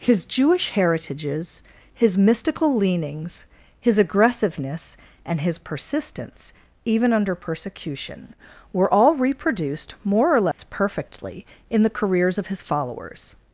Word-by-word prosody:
His 235 -8 +3
Jewish 330 +8 +3
heritages, 160 -4 -1 0.3
his 225 -5 +3
mystical 250 +8 +4
leanings, 170 -5 -2 0.3
his 235 -3 +3
aggressiveness, 195 - +1 0.3
and 170 -3 -2
his 170 0 -1
persistence 275 - -4 0.3
even 230 +1 +3
under 205 -4 +1
persecution 165 -3 -8 0.4
were 190 +1 +2
all 255 +10 +7
reproduced 255 - -2
more 225 +10 +3
or 240 - +5
less 180 - -1
perfectly 200 0 -6 0.2
in 225 -2 +3
the 220 - +4
careers 185 -3 +1
of 200 - -3
his 195 -2 -5
followers. 145 -6 -6
195 Hz, 120 wpm, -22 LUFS, 165-230 Hz, 0.4 s, all